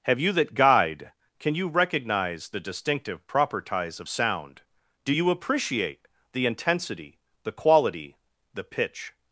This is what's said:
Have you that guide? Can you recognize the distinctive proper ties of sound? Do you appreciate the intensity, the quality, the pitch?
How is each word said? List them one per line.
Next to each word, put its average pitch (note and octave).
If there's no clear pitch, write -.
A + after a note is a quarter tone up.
Have B2+
you F3
that E3
guide? G#2
Can D3+
you F#3
recognize A#2
the G#2
distinctive G2
proper C#3
ties F2
of E2+
sound? F2
Do C3+
you E3+
appreciate C#3
the B2+
intensity, A2+
the G#2+
quality, G#2
the G2
pitch? -